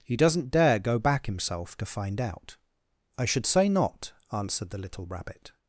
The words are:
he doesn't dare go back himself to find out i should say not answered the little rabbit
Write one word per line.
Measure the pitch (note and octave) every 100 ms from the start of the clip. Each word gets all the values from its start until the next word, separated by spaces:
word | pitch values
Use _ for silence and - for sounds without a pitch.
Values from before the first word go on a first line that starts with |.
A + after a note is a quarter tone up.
he | - A#2+
doesn't | D#3+ E3+ B2+
dare | D#3+ D#3+ A2
go | G#2+ A#2
back | C#3+ C#3 -
himself | F#2 - E2+ F2 -
to | G2+
find | - G2 G2+
out | A#2+ - - - _ _ _ _ _ -
i | B2
should | - -
say | F#3 G3
not | G3 A#2+ - - _ _
answered | G#2+ G2+ - F#2
the | F#2+
little | F#2+ - F2
rabbit | F2+ E2+ - - _